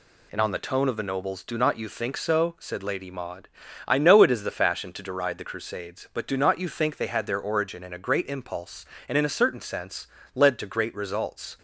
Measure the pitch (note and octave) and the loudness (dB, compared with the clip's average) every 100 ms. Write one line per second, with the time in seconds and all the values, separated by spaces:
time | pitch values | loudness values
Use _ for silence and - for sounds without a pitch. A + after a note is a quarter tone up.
0 | _ _ _ G2+ A2 F#2 - C3+ C#3 A2 | _ _ _ 0 0 0 -2 0 0 0
1 | G2+ F#2+ F#2+ F#2+ - A#2 C3 A2+ G#2+ - | -2 -2 -4 -6 -6 2 2 2 -8 -6
2 | A#2+ - - D#3+ E3+ - - G#2+ G2 G2 | -6 -4 0 2 2 -4 -8 -6 -4 -6
3 | F#2 F#2 F2 F#2 - - - - - C3+ | -8 -8 -8 -10 -16 -20 -20 -16 0 4
4 | D#3 G#3 E3+ A#2 G2+ - F#2 F2 F#2 F2+ | 10 10 10 6 0 2 2 2 -8 -10
5 | F#2+ F#2 F2+ E2+ F2 F#2 - F#2 F2 F2+ | -6 -4 -4 -4 -8 -10 -8 -10 -10 -14
6 | - A#2 - C3 D3 F3 F3+ - D#3 - | -8 -8 -4 2 2 2 -4 -2 -4 -2
7 | A#2 A2+ G#2+ G2 G2+ G#2+ G2+ F2+ F2+ F2+ | -2 -2 -2 -4 0 -2 -2 -6 -10 -10
8 | G#2 C#3 - C3+ - F2 F2 - - - | -2 -2 -2 -8 -6 -8 -8 -16 -18 -20
9 | - C3+ D3 - C4 A#2+ - F#2 F#2 - | -2 0 0 2 0 0 -8 -8 -8 -12
10 | - - - B2+ C#3+ B2 G2 A2+ A2 G2+ | -16 -20 -12 4 6 4 -4 -2 -2 -2
11 | G2 G2+ G2+ - - - | -4 -2 -4 -6 -16 -14